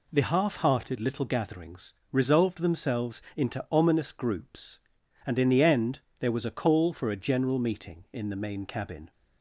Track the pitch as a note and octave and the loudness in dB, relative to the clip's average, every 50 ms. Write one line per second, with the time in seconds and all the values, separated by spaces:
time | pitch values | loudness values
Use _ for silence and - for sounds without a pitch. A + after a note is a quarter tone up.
0 | _ _ D#3+ D3 B2 - D#3 F3+ G3+ G3+ - - - D3+ C3+ A#2 - - B2+ A2+ | _ _ 0 0 2 4 2 0 0 0 -2 2 2 2 2 2 0 -6 -6 -4
1 | A2 C3+ - - C3+ A2+ C3+ A#2+ G#2 - - F2 E2+ E2 - - - - _ _ | -4 -4 -2 -4 -4 -2 -2 -2 -2 -4 -10 -14 -12 -14 -14 -16 -18 -20 _ _
2 | _ _ - C3+ B2+ B2 D3 D#3+ F#3 F#3+ F3+ - E3 F3 E3+ - - D3 B2 A#2+ | _ _ 0 0 4 6 6 6 6 4 0 -2 0 0 0 0 -2 -2 -2 -2
3 | B2 A#2+ A#2 - - - - - C3+ A#2 - C3 - _ D#3+ D#3 E3 E3 D#3+ D#3+ | -2 -4 -8 -12 -18 -12 -2 -2 -2 -2 -2 -6 -6 _ 2 4 4 4 4 2
4 | D3 - - - - A#2+ G#2 E2 C#2+ _ - - - - - _ _ _ _ _ | 0 -4 -10 -4 -2 -2 -2 -2 -6 _ -16 -16 -14 -16 -16 _ _ _ _ _
5 | _ _ _ _ _ C#3 B2 B2+ B2+ B2+ B2+ B2+ D3+ E3 D3+ A#2+ A2+ A#2 C3+ - | _ _ _ _ _ -4 0 2 4 4 4 6 6 6 4 2 0 -2 -4 -8
6 | _ _ _ _ - B2 A2+ A#2+ G#2 A2+ - - - E3 D#3 D#3+ E3 F3 - - | _ _ _ _ -2 -2 -2 -2 -4 -6 -8 0 2 4 4 4 2 0 -2 -2
7 | C3+ A2 G#2 G2 - - C3 B2+ C3 C3 C3 B2+ A#2+ A#2 G#2+ - - - E2 E2 | -4 -4 -4 -4 -2 0 0 0 0 0 0 0 0 -2 -2 -4 -8 -14 -14 -16
8 | - _ - A#2+ G#2+ G#2 G2+ G2 G#2 G#2 G2+ G2 G2 - - G#2+ G2+ - F2+ D2+ | -18 _ -10 -6 -6 -4 -4 -4 -6 -6 -6 -8 -8 -6 -6 -8 -6 -6 -10 -12
9 | D#2 - _ _ _ _ _ _ | -14 -18 _ _ _ _ _ _